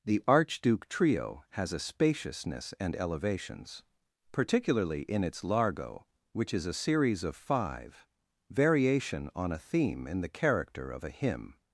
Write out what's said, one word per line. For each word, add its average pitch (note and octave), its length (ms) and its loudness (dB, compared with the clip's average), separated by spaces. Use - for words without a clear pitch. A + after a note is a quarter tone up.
The G#2+ 240 2
"Archduke" C3 600 4
Trio C#2+ 600 0
has F#2+ 200 -2
a E2 80 -4
spaciousness - 1000 -2
and F2+ 160 -2
elevations, F2+ 880 -4
particularly A2+ 720 0
in G2+ 200 0
its E2 200 -4
Largo, F2 640 -2
which G#2+ 200 -2
is E2+ 120 0
a F2 80 -4
series C3 500 0
of D#2+ 120 -4
five C#2 720 -4
variation C3 840 2
on F2+ 160 0
a D#2+ 60 -4
theme D2+ 500 -2
in F2+ 140 -2
the E2+ 60 -4
character F2+ 640 -2
of B1+ 140 -8
a D#2 60 -6
hymn. C2 500 -6